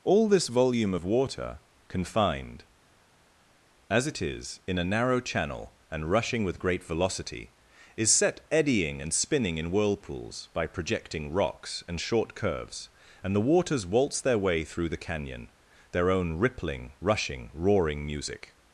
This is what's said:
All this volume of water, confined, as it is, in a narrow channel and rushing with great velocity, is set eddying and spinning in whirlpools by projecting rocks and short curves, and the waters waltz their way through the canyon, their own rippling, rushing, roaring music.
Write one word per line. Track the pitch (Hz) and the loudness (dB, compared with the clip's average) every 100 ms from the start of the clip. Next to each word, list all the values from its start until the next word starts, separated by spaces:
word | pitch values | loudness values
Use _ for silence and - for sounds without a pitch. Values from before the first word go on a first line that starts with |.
All | - 196 220 | 6 4 6
this | 196 139 | 4 4
volume | 120 127 120 104 | 4 4 4 2
of | 90 | 0
water, | 87 117 135 - 60 - _ _ _ | 2 0 0 -4 -8 -10 _ _ _
confined, | 90 87 110 98 69 62 62 - _ _ _ _ _ _ _ _ _ _ _ _ | -4 -2 2 2 0 -6 -14 -20 _ _ _ _ _ _ _ _ _ _ _ _
as | 110 151 | 0 0
it | - | -4
is, | 80 60 - - - | -6 -6 -12 -12 -4
in | 90 | -2
a | |
narrow | 90 107 127 127 | 0 0 2 0
channel | 123 110 76 65 110 _ _ | 0 -4 -4 -6 -12 _ _
and | 78 78 | -6 0
rushing | 104 113 120 | 0 2 -2
with | 95 80 | -2 0
great | 90 90 | 0 0
velocity, | - 82 95 - 80 58 55 _ _ - - - | -2 0 0 0 -8 -12 -14 _ _ -20 -16 -2
is | 110 | 2
set | - 202 - - | 4 2 0 0
eddying | 156 147 113 78 69 | 2 4 2 0 -2
and | 76 | -4
spinning | - - 147 101 80 | -4 0 0 0 -2
in | 82 | 0
whirlpools | 98 104 98 - 67 57 - - | 2 2 0 -4 -10 -10 -14 -8
by | 87 80 | -4 -4
projecting | - 82 107 - 82 73 | -4 -4 -4 -4 -8 -2
rocks | 87 80 - - - - | 0 0 -2 -10 -10 -8
and | 85 | -8
short | - 113 - | 0 0 0
curves, | - 101 67 58 - - _ - - | -4 -4 -4 -8 -14 -16 _ -20 -10
and | 92 101 | 0 2
the | 117 | 4
waters | 175 175 143 87 | 4 2 -2 2
waltz | 110 143 - | 2 2 0
their | 139 113 | 2 2
way | 95 82 | 2 2
through | 76 - 85 | -2 -2 -2
the | 82 | -4
canyon, | - 80 69 62 58 _ _ - - | -6 -6 -6 -10 -14 _ _ -20 -6
their | 92 90 | 0 2
own | 92 87 80 | 4 2 2
rippling, | 123 - 80 65 64 - | 0 0 -6 -6 -10 -4
rushing, | 90 107 - 67 58 | 0 0 -2 -8 -10
roaring | 73 92 101 80 73 | -2 2 4 2 -2
music. | 73 73 69 - - _ _ | -4 -6 -6 -10 -14 _ _